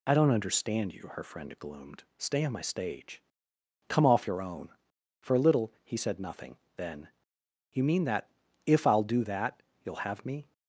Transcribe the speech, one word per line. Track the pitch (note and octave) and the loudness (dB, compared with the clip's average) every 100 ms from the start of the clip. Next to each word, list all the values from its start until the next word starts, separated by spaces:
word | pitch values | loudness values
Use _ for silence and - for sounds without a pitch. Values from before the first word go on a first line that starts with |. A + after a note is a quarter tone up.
"I | - | 4
don't | C#3+ D3 | 4 6
understand | A2+ G2 - - A2 G2 | 4 0 -4 -2 -4 -4
you," | - F2+ | -8 -12
her | - | -12
friend | - E2+ C#2+ - | -12 -12 -14 -12
gloomed. | D2 C#2+ C#2 D2+ _ _ | -12 -12 -14 -18 _ _
"Stay | - C#3 | -4 -2
on | D3+ | -2
my | A#2+ | -4
stage. | - - F#2 C2 - - _ _ _ _ _ _ _ | -6 -6 -6 -8 -14 -20 _ _ _ _ _ _ _
Come | - | 4
off | D3 A#2+ - | 6 6 2
your | F#2 | -6
own." | F#2+ E2 D2 _ _ _ _ _ | -6 -10 -14 _ _ _ _ _
For | - B2+ | 0 4
a | |
little | D3+ C#3 A2 _ | 4 4 -2 _
he | _ A2+ | _ -4
said | A2+ F#2+ | -4 -4
nothing; | F#2 - B1+ B1+ _ - | -8 -10 -16 -20 _ -10
then: | F2 D2+ D#2 _ _ _ _ _ _ | -10 -10 -16 _ _ _ _ _ _
"You | C3 | -2
mean | C3+ F3+ D3+ | 0 2 0
that | G#2+ _ _ _ _ - | -2 _ _ _ _ 2
if | D3+ C#3 | 4 6
I'll | G#2+ | 4
do | G#2 A#2+ | 4 0
that | G#2+ G2 A#2 _ _ _ | 0 -2 -4 _ _ _
you'll | - F2 | -12 -8
have | G2+ G#2 B2+ | -6 -6 -8
me?" | C#3+ C#3+ _ | -10 -12 _